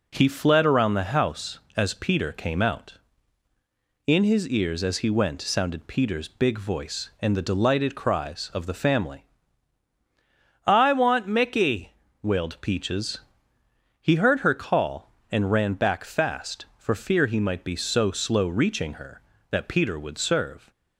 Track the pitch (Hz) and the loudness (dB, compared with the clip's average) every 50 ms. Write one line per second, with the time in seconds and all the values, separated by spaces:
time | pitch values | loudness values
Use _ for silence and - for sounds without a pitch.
0 | _ _ - - 135 135 139 - - 151 151 156 160 156 139 123 117 107 104 98 | _ _ 0 2 2 2 2 2 4 4 6 6 6 6 4 4 4 4 2 0
1 | 92 95 131 151 120 85 76 - - - - - _ _ _ - 104 92 - - | -2 0 0 0 0 0 -2 -8 -12 -14 -14 -16 _ _ _ 0 0 0 -2 -4
2 | - - 185 160 90 73 - - - 87 80 87 110 113 82 - - - - - | -2 0 0 0 0 -4 -6 -6 -6 -4 0 0 0 0 0 -4 -12 -20 -20 -20
3 | _ _ _ _ _ _ _ _ _ _ _ _ _ _ _ _ _ _ _ _ | _ _ _ _ _ _ _ _ _ _ _ _ _ _ _ _ _ _ _ _
4 | _ - 151 180 202 208 220 214 185 135 127 110 92 85 82 85 95 92 92 - | _ 2 2 4 4 4 2 2 0 0 0 0 0 0 -2 -2 -2 -2 -2 -2
5 | - 113 104 113 107 87 73 - - - - - 92 87 85 82 - - - 131 | -2 0 2 2 0 0 -2 -6 -8 -4 -2 -2 -2 -2 -4 -8 -10 -6 -2 -2
6 | 131 110 90 78 78 - _ _ 127 127 113 107 98 104 92 73 71 - - - | -2 0 -2 -6 -8 -12 _ _ 0 0 0 -2 -6 -4 -4 -4 -6 -8 -10 -10
7 | - - _ _ - 107 101 95 90 - 95 95 110 123 139 139 139 135 135 - | -10 -12 _ _ 0 0 0 0 0 0 0 2 2 2 2 2 0 -4 -4 -4
8 | - 123 101 80 73 73 78 - - - - 95 85 92 87 - - 143 139 123 | -2 -2 0 0 -4 -8 -10 -12 -12 -8 -8 -8 -6 -6 -6 -2 0 2 2 2
9 | 92 69 69 69 _ _ _ _ _ _ _ _ _ _ _ _ _ _ _ _ | 0 -4 -8 -14 _ _ _ _ _ _ _ _ _ _ _ _ _ _ _ _
10 | _ _ _ _ _ _ _ _ _ _ _ _ _ - 196 220 254 277 277 262 | _ _ _ _ _ _ _ _ _ _ _ _ _ 4 4 6 6 4 4 4
11 | 247 247 247 254 196 190 208 226 247 247 - 233 190 147 117 92 87 - _ _ | 4 2 2 0 0 0 0 0 0 0 2 0 2 2 0 -2 -6 -16 _ _
12 | _ _ _ _ - 104 101 90 85 82 - - - - 95 85 - - 92 98 | _ _ _ _ -2 0 0 0 0 -4 -8 -6 -4 -2 -2 -2 -2 -4 -6 -4
13 | 110 - - - - _ _ _ _ _ _ _ _ _ _ _ _ _ _ _ | -4 -6 -8 -10 -14 _ _ _ _ _ _ _ _ _ _ _ _ _ _ _
14 | _ - 170 160 196 247 285 269 - 170 135 - - - - 156 98 69 69 - | _ 2 4 4 4 4 2 4 2 0 0 0 -2 0 2 2 2 0 -4 -10
15 | - _ _ _ _ _ - 107 101 95 107 107 104 101 98 95 113 101 90 - | -14 _ _ _ _ _ 0 0 2 2 2 2 2 0 0 0 0 0 0 -2
16 | - - - - 160 131 73 65 - - - - - _ _ _ _ - 113 - | -8 -4 -2 -2 -2 -2 -4 -8 -10 -12 -12 -12 -14 _ _ _ _ -4 -4 -2
17 | - - 190 180 151 113 113 110 104 98 90 87 - 92 87 - - - - 120 | 0 0 2 2 2 2 2 0 0 0 -2 -4 -4 -6 -6 -6 -6 0 0 2
18 | 110 98 90 - - - 113 104 95 87 85 104 156 107 - - 85 78 73 - | 2 2 0 -2 -2 0 2 2 2 2 2 0 0 0 0 -4 -6 -6 -6 -12
19 | 69 67 - - _ _ _ _ _ _ - 90 - - - 180 170 113 82 76 | -14 -18 -18 -20 _ _ _ _ _ _ -4 -4 -4 -2 0 0 0 0 -2 -6
20 | 73 76 73 - - - 170 156 92 69 71 - - _ _ _ _ _ _ | -8 -10 -8 -6 -2 0 0 0 0 -4 -8 -18 -20 _ _ _ _ _ _